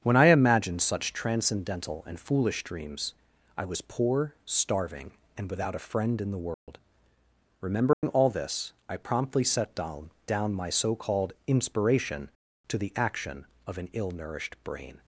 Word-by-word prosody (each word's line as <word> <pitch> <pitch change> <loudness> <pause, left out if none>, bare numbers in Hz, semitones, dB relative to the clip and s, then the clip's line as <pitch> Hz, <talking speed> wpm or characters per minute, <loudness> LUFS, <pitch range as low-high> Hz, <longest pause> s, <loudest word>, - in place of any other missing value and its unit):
When 120 +1 +5
I 140 +5 +11
imagined 115 - +7
such - - +2
transcendental 100 -8 -1
and 85 0 -10
foolish 130 - 0
dreams 75 -4 -6 0.4
I - - -4
was - - -4
poor, 135 +5 0
starving, 85 - 0 0.3
and 100 - -6
without 95 0 -4
a - - -8
friend 115 0 -1
in 100 -1 -3
the 95 -3 -6
world; 85 -1 -10 0.8
remembering 120 +11 +2
all 130 -2 +5
this, 65 - -4 0.2
I - - -5
promptly 130 +2 0
set 130 - +1
down 80 -1 -7 0.2
down 105 -1 -1
my 90 -2 -5
so 110 +1 +3
called 100 -4 -2
'inspiration' 115 - +1 0.4
to 115 - -2
the 100 -1 -4
action 70 0 -3 0.2
of 95 - -8
an 90 0 -8
ill 110 -5 -3
nourished 80 -3 -8
brain. 65 -1 -11
100 Hz, 155 wpm, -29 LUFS, 85-120 Hz, 0.8 s, I